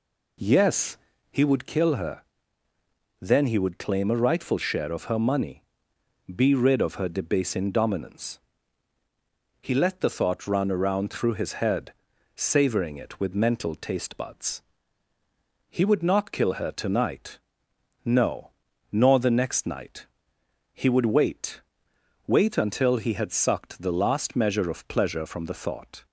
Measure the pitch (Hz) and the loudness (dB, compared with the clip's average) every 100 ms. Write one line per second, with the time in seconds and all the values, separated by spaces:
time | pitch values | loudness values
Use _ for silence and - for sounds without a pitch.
0 | _ _ _ _ 98 147 196 - - - | _ _ _ _ 2 4 4 0 -6 -10
1 | _ _ _ - 147 135 - 151 165 123 | _ _ _ 0 2 2 0 0 0 0
2 | 80 - _ _ _ _ _ _ _ _ | -4 -8 _ _ _ _ _ _ _ _
3 | _ _ 92 131 139 110 92 87 - 98 | _ _ 2 2 4 2 0 -2 -2 0
4 | 98 117 123 170 - 98 - 90 76 85 | 2 2 2 0 -2 -2 0 -4 -4 -6
5 | - 110 117 143 78 65 _ _ _ _ | -4 -2 0 0 -4 -10 _ _ _ _
6 | _ _ - 90 135 139 127 131 87 - | _ _ -14 0 2 4 4 4 0 -2
7 | 92 85 80 98 92 98 98 110 110 92 | -4 -4 0 0 0 -2 0 2 0 -2
8 | 65 - - - _ _ _ _ _ _ | -6 -14 -16 -16 _ _ _ _ _ _
9 | _ _ _ _ _ _ - 123 180 - | _ _ _ _ _ _ -2 0 0 0
10 | 123 - 92 90 - 101 98 92 95 98 | -4 0 0 0 -2 0 0 0 0 0
11 | 104 - 120 104 92 - 113 90 - _ | -4 -2 -2 -2 -6 -2 -2 -2 -4 _
12 | _ _ _ - - 143 143 110 82 73 | _ _ _ -10 0 2 2 0 -2 -8
13 | 65 - 95 95 113 117 92 80 - 92 | -14 -6 -4 2 0 0 -4 -6 -6 -6
14 | - - - - - - _ _ _ _ | -6 -10 -12 -8 -10 -10 _ _ _ _
15 | _ _ _ _ _ _ _ - 196 196 | _ _ _ _ _ _ _ -2 2 2
16 | 170 202 - - 107 - 85 - 101 104 | 2 0 -2 -2 0 0 -6 -4 0 0
17 | 110 69 - - _ _ _ _ _ _ | 0 -4 -14 -20 _ _ _ _ _ _
18 | 117 123 98 62 - _ _ _ _ 104 | 2 4 2 -2 -14 _ _ _ _ 4
19 | 127 135 123 120 127 - - 67 64 - | 6 6 4 2 0 -4 -6 -8 -10 -18
20 | - _ _ _ _ _ _ - 131 127 | -20 _ _ _ _ _ _ -2 2 2
21 | 120 123 120 - - - _ _ _ _ | 2 2 2 -2 -12 -14 _ _ _ _
22 | _ _ - 123 214 - 107 - 127 123 | _ _ 2 2 4 0 -2 0 2 2
23 | 107 104 104 - - 101 - - 90 87 | -2 -2 -4 -2 0 -2 -4 -6 -2 0
24 | 104 143 - 123 107 101 87 80 - 123 | 0 0 -2 0 0 0 -2 -4 -4 0
25 | 95 80 80 - 76 - - 62 - - | 0 -2 -6 -8 -8 -6 -6 -8 -14 -20
26 | _ | _